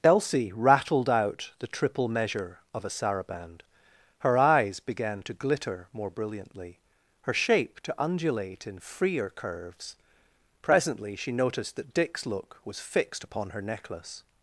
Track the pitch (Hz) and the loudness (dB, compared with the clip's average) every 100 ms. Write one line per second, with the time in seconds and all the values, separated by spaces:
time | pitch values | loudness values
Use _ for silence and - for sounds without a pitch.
0 | 160 196 - 143 107 104 123 139 - 147 | 8 6 4 0 0 2 6 6 6 2
1 | 123 117 104 - - _ 123 - 143 - | 4 4 2 -2 -14 _ -10 -2 0 0
2 | 120 113 110 110 90 90 _ 113 101 - | 0 0 -2 -2 -6 -12 _ -8 -8 -2
3 | 107 98 90 87 85 85 _ _ _ _ | -2 -2 -4 -8 -10 -16 _ _ _ _
4 | _ _ 135 123 143 156 101 95 - 120 | _ _ 2 6 6 6 4 -4 -8 -4
5 | 110 101 - 104 135 147 - 92 87 110 | -4 -4 -8 -6 0 0 -2 -8 -10 -8
6 | 104 98 107 107 95 101 90 85 _ _ | -8 -6 -6 -6 -12 -14 -14 -16 _ _
7 | _ _ - 120 - 214 117 - - - | _ _ -4 -2 4 4 2 -8 -8 -2
8 | 156 180 160 113 95 92 113 95 - - | -2 0 0 -2 -4 -10 -12 -12 -14 -2
9 | 190 165 98 - 107 85 87 - - - | 0 0 -4 -6 -8 -6 -10 -12 -16 -18
10 | _ _ _ _ _ _ - 185 165 107 | _ _ _ _ _ _ 4 4 4 -4
11 | 104 98 - 123 127 - 104 - 135 170 | -8 -8 -4 0 0 0 -6 -8 -2 0
12 | 165 - - 98 - - - - - 185 | 0 -2 -6 -6 -8 -14 -12 -12 -2 0
13 | - - - 110 98 107 101 110 - 85 | 0 -6 -8 -8 -6 -6 -6 -8 -8 -12
14 | - - _ _ | -12 -16 _ _